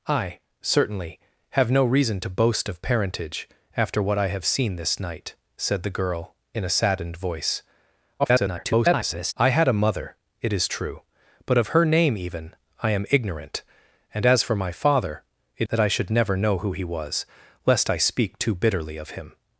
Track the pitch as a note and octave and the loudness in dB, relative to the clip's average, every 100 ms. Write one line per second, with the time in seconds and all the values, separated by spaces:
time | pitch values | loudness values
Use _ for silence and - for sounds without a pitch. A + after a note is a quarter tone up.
0 | - C#3+ F#2 - _ _ - D3 G2 G#2 | 0 -2 -2 -8 _ _ 0 2 2 -2
1 | E2+ - _ _ _ - A#2+ C3 B2+ C3+ | -8 -12 _ _ _ 0 2 2 4 2
2 | A#2+ G2 F#2 F#2 A#2 A2+ - F2 - A#2+ | 2 -2 -4 2 2 2 -4 -6 -2 0
3 | G2 - D#2+ - - _ _ - A2 G#2+ | 0 -4 -8 -8 -12 _ _ -2 0 0
4 | G2 G2+ G2 F#2+ - - A#2 F2 D#2+ - | 0 0 0 -2 -2 -2 -2 -2 -4 -4
5 | F#2 E2 - - _ - - G2 G2 F#2+ | -6 -8 -12 -18 _ -8 -2 -2 -2 -2
6 | F#2 E2+ E2 _ _ A2+ F2+ - G#2 F#2 | -2 -4 -8 _ _ -6 -2 0 0 0
7 | E2+ E2 F2+ D#2+ - - _ _ _ _ | -4 -6 -6 -4 -4 -6 _ _ _ _
8 | _ _ - B2 F#2+ F2 - A#2 A2+ C3+ | _ _ 2 2 2 -2 0 2 4 2
9 | G#2 F2 E2+ - B2+ C3 D3+ G#2+ G#2+ F#2 | 0 -4 -6 0 2 4 2 4 2 0
10 | - - _ _ A2 G2 - - E2 C#2+ | -8 -14 _ _ -4 -2 -2 -4 -8 -8
11 | _ _ _ _ - A#2+ A2 E3 D#3+ D#3+ | _ _ _ _ 0 0 4 2 4 4
12 | E3 G#2+ F2+ E2 E2 _ _ _ A2 G2+ | 2 0 -4 -6 -10 _ _ _ 0 0
13 | G#2 C#3 G#2+ D#2+ D2 - _ _ _ _ | 2 2 2 -6 -8 -12 _ _ _ _
14 | _ G#2+ A#2+ B2+ - G#2 F#2 - D3 C#3 | _ 0 4 4 2 0 0 0 2 2
15 | F#2 D2+ _ _ _ _ A#2 A2+ G#2 - | 0 -10 _ _ _ _ -2 2 2 0
16 | F#2+ A2+ G#2+ F#2+ G#2+ F#2+ G2+ F2+ F2 E2 | 0 2 2 2 2 0 -2 -4 -4 -6
17 | D2+ - - - - _ - B2 - F2+ | -6 -8 -10 -20 -20 _ 2 2 2 0
18 | - - G#2+ _ - F#2 A2+ G2 D#2 D#2 | 0 0 -2 _ -2 2 2 0 -4 -8
19 | D2+ - D2+ _ _ | -10 -12 -14 _ _